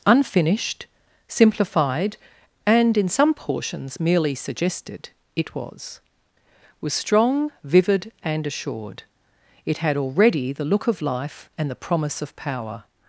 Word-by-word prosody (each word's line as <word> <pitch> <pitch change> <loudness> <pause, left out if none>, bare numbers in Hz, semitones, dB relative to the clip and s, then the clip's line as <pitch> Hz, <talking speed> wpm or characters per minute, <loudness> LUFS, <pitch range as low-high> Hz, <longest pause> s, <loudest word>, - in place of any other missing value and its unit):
Unfinished, 205 - +3 0.4
simplified 200 - +3 0.5
and 230 +1 +5
in 200 -3 +3
some 285 - +4
portions 135 - -6
merely 165 -3 +2
suggested, 175 +6 -5 0.3
it - - -3
was - - -10 0.8
was - - -2
strong, 260 +8 +2
vivid 185 +7 +3
and 155 -2 -2
assured, 110 -7 -7 0.6
it 155 - -1
had 155 -3 0
already 140 - +3
the 145 +2 -5
look 205 +10 0
of 210 -10 0
life 145 0 -5
and 155 -2 -2
the 130 - -6
promise 155 -2 -2
of 150 - -7
power. 115 -6 -7
165 Hz, 125 wpm, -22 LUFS, 140-210 Hz, 0.8 s, and